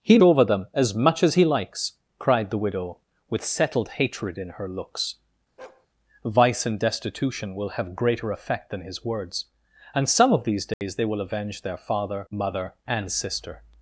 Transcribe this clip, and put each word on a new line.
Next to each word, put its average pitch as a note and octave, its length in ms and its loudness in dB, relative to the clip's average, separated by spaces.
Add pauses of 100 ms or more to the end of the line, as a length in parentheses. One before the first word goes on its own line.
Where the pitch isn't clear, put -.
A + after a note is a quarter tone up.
"He A3 180 8
over D#3 220 8
them G2+ 300 0
as B2 200 2
much D3 300 2
as D#3+ 100 4
he F3+ 100 6
likes," C#3 500 -2 (240)
cried A2+ 320 2
the A2 80 -2
widow, F#2 400 -4 (320)
with A2 120 -2
settled - 460 -2
hatred - 480 -4
in F#2 140 -8
her G2 180 -10
looks, - 460 -8 (1120)
"vice A#2+ 400 4
and G#2+ 140 -2
destitution G#2+ 760 -4
will G2 160 -6
have F2+ 260 -8
greater A#2 360 -2
effect - 400 -6
than F#2+ 100 -8
his F#2 240 -12
words, G#2+ 400 -6 (480)
and C#3 160 0
some B3 240 4
of B2 120 2
these G2+ 200 0
days F#2+ 300 -6
they A#2 100 0
will G#2+ 160 -2
avenge G#2 400 -6
their F#2 160 -6
father, G2+ 540 -4
mother, F#2+ 420 -4 (140)
and G#2+ 240 -4
sister!" - 500 -8 (200)